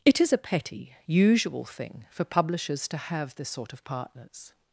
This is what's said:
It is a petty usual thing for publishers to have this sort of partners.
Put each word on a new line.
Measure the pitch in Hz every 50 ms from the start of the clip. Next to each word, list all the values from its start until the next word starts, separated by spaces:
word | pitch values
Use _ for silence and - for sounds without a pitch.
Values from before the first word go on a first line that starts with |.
| _
It | 294 269 -
is | 339 311 277
a | -
petty | - - 196 156 - - - - 127 127 - _ _
usual | - 160 180 196 214 226 226 - 170 135 127 120
thing | - - - 120 113 - 117 113 _
for | _ - 175
publishers | _ - 175 170 160 175 165 - - 143 139 -
to | - -
have | 143 - - 170 156 147 131 -
this | - 139 -
sort | - 139 113 - -
of | 123 _
partners. | - 143 127 123 - _ 127 117 - - - - - _ _ _ _